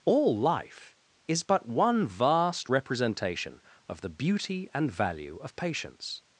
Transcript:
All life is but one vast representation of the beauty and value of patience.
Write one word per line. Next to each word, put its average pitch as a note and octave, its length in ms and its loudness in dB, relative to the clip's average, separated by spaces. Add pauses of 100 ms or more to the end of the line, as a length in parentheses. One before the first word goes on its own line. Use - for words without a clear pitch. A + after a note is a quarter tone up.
All A3 320 4
life A#2+ 600 -2 (320)
is E3 160 0
but - 240 0
one G3 400 2
vast C#3+ 680 2
representation A2+ 920 -2 (260)
of F2+ 140 -8
the F#2 80 -6
beauty F#3 640 -4
and C#3 180 -2
value D#2+ 500 -4
of - 140 -12
patience. - 640 -8 (200)